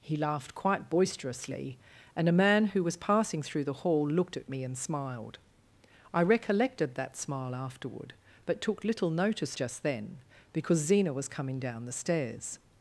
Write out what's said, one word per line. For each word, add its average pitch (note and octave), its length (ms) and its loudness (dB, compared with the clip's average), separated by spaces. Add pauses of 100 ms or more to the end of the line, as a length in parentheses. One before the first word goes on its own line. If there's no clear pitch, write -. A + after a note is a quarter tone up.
He D3+ 160 -4
laughed D3+ 380 -4
quite F#3+ 340 0
boisterously, C#3 880 -2 (380)
and E3 120 4
a E3+ 60 6
man G3+ 340 6
who G3 160 0
was E3+ 140 -2
passing G#3 440 2
through D3 220 -2
the C#3 100 -2
hall D3+ 360 2
looked F3 260 0
at - 140 -8
me C3+ 140 -6
and B2+ 140 -6
smiled. B2+ 600 -6 (760)
I F3 100 4
recollected G3+ 720 2
that C3 200 -4
smile C3 400 -4
afterward, B2+ 580 -8 (320)
but - 140 0
took - 240 -2
little G3+ 280 0
notice E3+ 460 0
just - 280 -4
then, B2 360 -2 (340)
because E3 260 2
Zena F3 340 4
was C3 160 -4
coming C3+ 300 -6
down A#2+ 280 -6
the B2 60 -10
stairs. - 680 -4 (240)